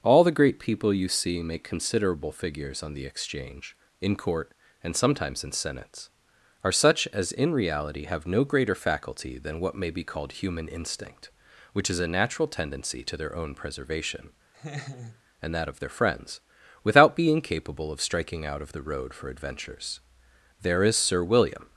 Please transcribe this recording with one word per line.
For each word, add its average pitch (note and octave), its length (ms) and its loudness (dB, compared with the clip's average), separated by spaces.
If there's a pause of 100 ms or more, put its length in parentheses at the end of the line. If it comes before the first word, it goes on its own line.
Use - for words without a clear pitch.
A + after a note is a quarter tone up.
All C#3 200 10
the E3+ 80 6
great C#3+ 280 6
people G#2+ 320 0
you F#2+ 160 0
see F2 360 -2
make E2 200 -6
considerable F2 680 0
figures D2 500 -8
on D2+ 140 -8
the C2+ 100 -8
exchange, C2+ 720 -10 (240)
in G2 160 2
court, E2 400 -4 (280)
and E2+ 120 -4
sometimes G2+ 480 0
in C#2 80 -10
senates, - 580 -8 (540)
are F#2+ 80 2
such - 420 6
as F#2+ 180 -2
in E3 220 0
reality D2+ 520 -2
have D#2+ 200 -4
no G2 180 2
greater C3+ 300 2
faculty - 640 -2
than D#2 220 -6
what F2 160 -2
may F2+ 160 -4
be E2+ 120 -6
called D2 280 -8
human E2 360 -6
instinct, - 600 -10 (440)
which G2+ 160 -2
is F2 100 -2
a F2 80 0
natural G#2 400 0
tendency C#2 560 -6
to - 140 -6
their D2+ 180 -6
own D#2 180 -6
preservation, D2 760 -8 (1120)
and E2 140 -6
that D#2+ 140 -2
of - 120 -14
their C#2 80 -6
friends, - 520 0 (420)
without C#3+ 340 8
being D#3+ 240 4
capable D#2 500 -4
of D#2 100 -8
striking E2 440 -2
out D2 160 -4
of D2 140 -12
the C#2 100 -10
road C2+ 300 -6
for - 160 -12
adventures. - 720 -10 (600)
There F2+ 220 4
is A2 140 6
Sir F2 260 2
William G2 540 4